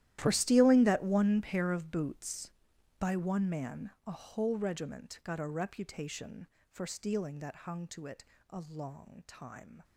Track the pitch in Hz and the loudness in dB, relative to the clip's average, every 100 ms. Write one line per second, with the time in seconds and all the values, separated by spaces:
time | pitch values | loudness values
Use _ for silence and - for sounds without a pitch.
0 | _ - 220 - - 247 254 254 220 190 | _ 0 2 2 6 8 10 10 8 4
1 | 190 202 202 208 - 190 180 175 160 165 | 2 2 4 2 2 0 0 -2 -2 -2
2 | 147 - - - - _ _ _ _ _ | -2 -6 -10 -10 -14 _ _ _ _ _
3 | 185 185 175 202 190 160 131 - 202 _ | -2 0 0 0 0 -2 -4 -8 -12 _
4 | - 160 - - 220 220 202 170 143 143 | -12 -12 -10 -2 -2 0 -2 -4 -8 -10
5 | - - - 165 147 156 196 - 190 - | -16 -14 -8 -6 -4 -4 -6 -6 -10 -8
6 | 151 - - - 175 _ _ - 180 - | -10 -10 -12 -14 -18 _ _ -10 -10 -6
7 | 208 208 165 147 147 - - 175 170 - | -4 -4 -4 -8 -12 -12 -10 -10 -10 -12
8 | 143 - - _ _ 190 156 156 139 147 | -14 -14 -20 _ _ -14 -12 -10 -10 -10
9 | - - - - 127 - - 160 - | -18 -20 -20 -18 -16 -16 -18 -20 -20